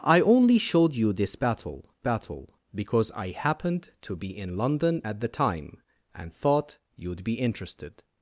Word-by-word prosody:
"I 160 +2 +7
only 245 +3 +7
showed 170 - +3
you 110 -3 +1
this 100 +1 0
battle 120 -5 -4
battle - - -5 0.2
because 110 +2 0
I 95 - -7
happened 175 - -3
to 100 - -8
be 95 +2 -9
in 95 -3 -8
London 150 +8 0
at 105 -1 -6
the 115 0 -3
time 80 -9 -3 0.3
and 85 0 -12
thought 145 - 0 0.2
you'd 90 +2 -9
be 115 - -1
interested." 120 -3 -6
115 Hz, 160 wpm, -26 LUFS, 95-160 Hz, 0.3 s, I